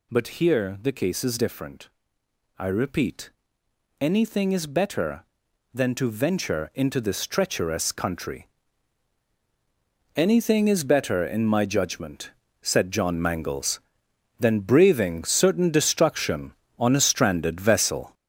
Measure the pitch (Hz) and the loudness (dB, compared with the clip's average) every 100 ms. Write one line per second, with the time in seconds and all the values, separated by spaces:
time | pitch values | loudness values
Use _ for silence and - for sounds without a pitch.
0 | _ 120 113 - 170 131 95 98 127 127 | _ -2 -2 -2 0 2 -2 -4 -6 -2
1 | 92 90 127 117 110 - 73 67 - _ | -4 -2 -4 -2 -4 -4 -14 -16 -20 _
2 | _ _ _ _ _ _ 95 98 139 - | _ _ _ _ _ _ -4 -2 -2 -2
3 | 104 - - _ _ _ _ _ _ _ | -4 -6 -20 _ _ _ _ _ _ _
4 | 147 202 226 208 196 190 156 139 202 - | -2 0 0 -2 -2 -2 -2 -4 -2 -4
5 | 82 71 _ _ _ _ _ 120 127 120 | -4 -6 _ _ _ _ _ -2 -2 0
6 | 127 107 147 185 - 80 78 - 135 131 | -4 0 -2 -2 -4 -4 -4 -2 -2 0
7 | 107 - - - 190 - 85 82 - - | -2 -4 -4 -2 -2 -2 -4 -2 -4 -4
8 | 104 87 - 65 - _ _ _ _ _ | -6 -6 -10 -12 -16 _ _ _ _ _
9 | _ _ _ _ _ _ _ _ _ _ | _ _ _ _ _ _ _ _ _ _
10 | _ - 180 233 220 220 208 196 135 143 | _ -2 2 2 4 2 2 0 2 2
11 | - 92 80 107 113 107 101 101 92 - | 2 -2 0 0 2 2 2 0 -2 -6
12 | 80 71 - _ _ _ - - 90 101 | -12 -12 -18 _ _ _ 0 0 0 -2
13 | 90 85 85 82 78 69 - - _ _ | 0 0 -2 -2 -6 -6 -6 -8 _ _
14 | _ _ _ _ 117 110 98 135 196 139 | _ _ _ _ 0 2 4 6 6 4
15 | 92 82 - - 185 170 175 151 - - | 0 -4 -2 2 2 4 2 2 0 2
16 | 156 - - 78 67 _ _ - 120 135 | 2 2 -4 -4 -6 _ _ -2 2 4
17 | - - 110 87 82 82 101 101 - 67 | 2 2 2 2 -2 0 4 4 2 -4
18 | - _ | -8 _